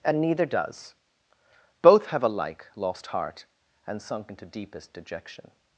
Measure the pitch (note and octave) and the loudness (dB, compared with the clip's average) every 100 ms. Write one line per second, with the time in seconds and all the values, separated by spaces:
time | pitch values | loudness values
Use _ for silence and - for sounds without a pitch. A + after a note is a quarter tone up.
0 | D3+ D3+ E3 E3 D#3 G#2+ D#2+ - - _ | 0 0 0 0 0 -2 -4 -10 -20 _
1 | _ _ _ _ _ - _ _ E3 G#3 | _ _ _ _ _ -20 _ _ 8 8
2 | - D3+ A#2+ G#2 D#2 D#2+ - - F#2+ F2+ | 4 -2 0 -2 -6 -8 -20 -6 -6 -6
3 | - F#2+ D#2 - - _ _ _ - G#2+ | -8 -6 -6 -10 -20 _ _ _ -12 -12
4 | - A2 G#2+ G2 F2+ G#2+ G2 D#2+ - F2+ | -8 -12 -10 -18 -14 -12 -12 -14 -16 -20
5 | E2 E2+ - - - _ _ | -12 -14 -12 -20 -20 _ _